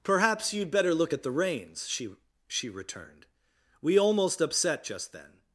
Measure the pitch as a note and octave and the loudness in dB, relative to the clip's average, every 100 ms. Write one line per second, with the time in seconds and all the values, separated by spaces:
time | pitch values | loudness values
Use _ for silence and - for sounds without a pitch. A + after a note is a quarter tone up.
0 | - F#3+ A3 G#3+ - G#3 F#3 G3 F3+ D#3+ | 2 2 4 2 -4 -4 0 2 2 2
1 | E3 C#3 C3 C3+ F#3 C#3 E2+ E2 - - | 2 0 -2 -2 -2 -4 -8 -14 -8 -8
2 | A2+ G2 _ _ _ - B2 F#2+ F#2+ G2+ | -8 -12 _ _ _ -8 -8 -10 -12 -14
3 | D#2+ D2+ - _ _ _ _ _ D3 G3 | -16 -20 -20 _ _ _ _ _ 2 4
4 | G#3 G#3+ F#3 - D#3 - F3+ C#3 - G2 | 6 4 2 2 0 2 0 -2 -6 -10
5 | - E2 D2 C#2 _ | -10 -16 -20 _ _